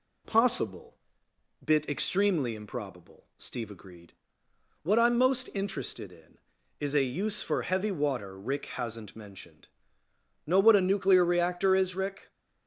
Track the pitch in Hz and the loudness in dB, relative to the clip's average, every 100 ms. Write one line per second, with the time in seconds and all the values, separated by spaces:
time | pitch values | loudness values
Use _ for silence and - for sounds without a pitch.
0 | _ _ - 220 247 - 107 90 76 _ | _ _ 0 2 4 2 0 -4 -16 _
1 | _ _ _ _ _ _ 135 151 147 143 | _ _ _ _ _ _ 0 0 0 -2
2 | - 185 202 175 123 107 104 123 101 92 | 0 2 2 2 -2 -4 -6 -6 -8 -12
3 | 85 80 _ _ - 127 107 95 95 87 | -20 -20 _ _ -6 -4 -6 -10 -14 -16
4 | 85 _ _ _ _ _ _ _ 160 220 | -18 _ _ _ _ _ _ _ 0 2
5 | 240 240 262 262 - 196 196 151 120 - | 2 4 2 2 -4 -4 -4 -4 -6 -6
6 | 98 85 80 78 _ _ _ _ 147 143 | -10 -12 -20 -20 _ _ _ _ -2 0
7 | 131 139 208 - - 143 113 185 208 165 | 0 -2 -2 -2 -2 -4 -2 -2 -2 0
8 | 143 127 101 95 107 139 - - 117 113 | 0 -2 -6 -8 -4 -4 -6 -6 -4 -4
9 | 107 113 104 98 85 80 - _ _ _ | -8 -12 -12 -12 -16 -20 -20 _ _ _
10 | _ _ _ _ - 185 214 208 185 196 | _ _ _ _ 0 4 6 6 4 2
11 | 190 185 170 175 175 175 196 190 185 180 | 4 4 6 2 2 2 2 4 2 -2
12 | 190 196 - _ _ _ | -6 -6 -20 _ _ _